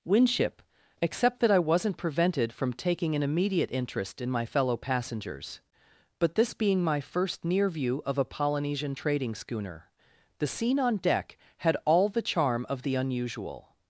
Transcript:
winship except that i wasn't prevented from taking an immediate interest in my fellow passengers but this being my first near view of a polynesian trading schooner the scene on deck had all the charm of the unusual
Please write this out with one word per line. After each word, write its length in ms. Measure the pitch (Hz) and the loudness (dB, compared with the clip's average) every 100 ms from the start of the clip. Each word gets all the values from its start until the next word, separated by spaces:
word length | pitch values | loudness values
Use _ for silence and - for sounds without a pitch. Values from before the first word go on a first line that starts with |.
winship 580 | 165 214 254 - 104 _ _ _ _ _ | 4 4 6 4 -2 _ _ _ _ _
except 380 | 170 - 240 240 | -4 2 0 2
that 100 | 226 | 4
i 80 | 190 | 4
wasn't 380 | 156 175 214 - | 4 2 2 -2
prevented 540 | 170 143 175 156 117 | -4 2 2 2 -2
from 220 | - 131 | 0 -4
taking 420 | 123 180 170 160 | -2 -2 0 0
an 80 | 151 | 0
immediate 480 | 143 160 196 185 127 | 0 0 0 0 0
interest 500 | 131 123 117 98 - | -2 -4 -4 -6 -6
in 100 | 123 | -4
my 140 | 123 | -2
fellow 340 | 117 143 127 120 | 0 0 0 -2
passengers 840 | - 127 117 113 101 71 - - _ _ _ _ _ _ | -2 -2 -2 -6 -6 -10 -12 -16 _ _ _ _ _ _
but 160 | 170 | 0
this 180 | 190 233 | 2 0
being 300 | - 208 190 | 2 2 2
my 180 | 175 147 | 2 0
first 420 | - 180 185 - | -2 -2 -2 -2
near 260 | 165 185 202 | -2 2 0
view 320 | 160 123 131 | 0 -2 0
of 120 | - 135 | 0 0
a 80 | |
polynesian 680 | 131 - 147 147 143 143 143 | -2 0 0 0 -2 -4 -4
trading 420 | 135 151 147 123 | -4 -2 0 -2
schooner 560 | 110 - 113 98 80 - _ _ _ _ _ | -6 -6 -6 -4 -10 -16 _ _ _ _ _
the 80 | 147 | -6
scene 320 | - 233 277 | -2 -2 0
on 180 | 247 214 | 0 0
deck 400 | 180 113 - - - _ | 0 0 -2 -20 -20 _
had 180 | 165 - | -2 0
all 240 | - 170 202 | 2 4 4
the 140 | 233 | 0
charm 440 | 220 175 143 120 123 | -2 0 0 0 -2
of 140 | 135 | -4
the 140 | 139 131 | -2 -2
unusual 800 | 131 123 123 113 90 65 - _ | 0 -2 -4 -6 -8 -10 -14 _